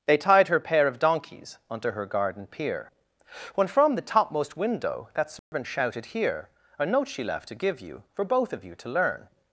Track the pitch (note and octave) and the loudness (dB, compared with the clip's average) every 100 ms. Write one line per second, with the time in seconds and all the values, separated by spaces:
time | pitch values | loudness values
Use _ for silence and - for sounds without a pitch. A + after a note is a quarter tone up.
0 | - D3 G3 G3 F3+ E3 - D#3+ C#3+ A#2+ | 4 2 8 6 8 2 2 2 2 4
1 | D#3+ E3 - - - - _ A2+ A#2 G#2 | 2 2 -4 -18 -18 -20 _ -6 -4 -4
2 | G2 G2+ G2 G2+ G2 - D3 E2 - _ | -4 -2 -2 -4 -14 -8 -6 -6 -10 _
3 | _ _ _ - - - F#3+ C#4 D4+ A3 | _ _ _ -18 -6 0 2 6 4 2
4 | - A3 G3 D3+ D3 D#3 G#3+ G3 F2+ B1+ | 2 2 2 -2 -4 -4 -4 -2 -4 -6
5 | A2 - D3+ - _ D3+ A#2+ - B2 A#2 | -6 -4 -4 -8 _ -8 -6 -2 -2 -4
6 | A2 A3+ F3 D#2+ - _ _ - D3 B3+ | -8 -4 -2 -4 -10 _ _ -6 0 0
7 | C#4 - G#2+ D#2+ - A2+ F#3+ E3+ F2 C2 | -2 -6 -4 -6 -8 -4 -4 -4 -12 -14
8 | - - G3 B3+ B3 - F#2 E2+ A#2+ D3+ | -12 -8 0 0 0 -6 -12 -14 -4 -2
9 | E3 D2+ - _ _ | -2 -2 -14 _ _